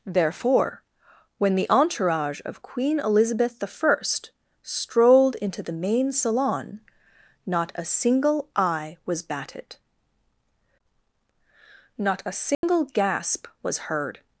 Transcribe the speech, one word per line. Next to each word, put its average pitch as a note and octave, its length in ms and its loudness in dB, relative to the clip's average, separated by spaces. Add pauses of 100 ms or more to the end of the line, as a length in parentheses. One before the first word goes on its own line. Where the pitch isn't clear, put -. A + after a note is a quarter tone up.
Therefore, F#3 760 0 (540)
when G3 180 2
the F#3+ 140 -2
entourage F3 760 0
of - 160 -10
Queen D4 380 -2
Elizabeth A3+ 600 2
the G3+ 80 -6
First - 640 -2 (320)
strolled B3+ 720 4
into F#3+ 260 -6
the E3+ 120 -6
main G#3+ 380 -2
salon, A3+ 680 -2 (640)
not E3+ 300 -2
a E3+ 100 -8
single C4+ 720 0
eye E3 500 -2
was E3+ 160 -4
batted. - 560 -10 (2250)
Not G3 280 -2
a F#3 60 -6
single E4+ 540 0
gasp G3 640 -2 (140)
was - 180 -4
heard. D3 420 -6 (180)